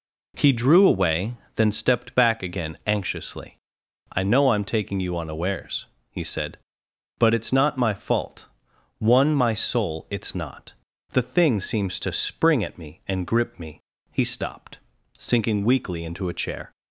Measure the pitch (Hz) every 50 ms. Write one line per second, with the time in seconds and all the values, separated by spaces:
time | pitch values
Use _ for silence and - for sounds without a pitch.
0 | _ _ _ _ _ _ _ - - 143 131 117 117 131 160 185 202 175 117 92
1 | 92 82 80 82 95 113 123 - _ _ _ - 110 107 104 - - - 123 120
2 | - - _ 131 120 117 110 - - 90 87 95 82 80 80 - _ 107 107 104
3 | 90 - - 82 - - - 78 - - _ _ _ _ _ _ _ _ _ _
4 | _ _ - 92 95 98 113 135 143 131 110 104 104 - - 110 101 - 104 95
5 | 92 90 87 85 82 80 78 80 85 95 98 73 71 - - - - _ _ _
6 | _ _ _ 92 82 - - 80 76 76 - _ _ _ _ _ _ _ _ _
7 | _ _ _ _ 117 110 113 113 - - 131 135 139 147 - 131 123 110 98 -
8 | - - 123 101 - - _ - - _ _ _ _ _ _ _ _ _ _ _
9 | 107 107 120 127 143 151 151 143 127 117 110 107 - - - 120 104 85 78 80
10 | - _ 101 98 - - - 90 80 71 - - _ - - _ _ _ _ _
11 | _ _ - 127 120 - - 180 175 151 117 101 - - - 107 101 95 - -
12 | - 92 85 - - - - _ - 165 156 123 95 - - - 80 76 80 _
13 | _ - 95 92 87 - 113 117 117 117 _ - 82 78 78 _ _ _ _ _
14 | _ _ _ - 123 - - - 92 65 - - _ - - - _ _ _ _
15 | _ _ _ - - - 120 120 107 113 107 104 101 113 131 131 - - 90 82
16 | 82 82 85 - 98 87 85 - - 92 76 69 73 - _ _ _ _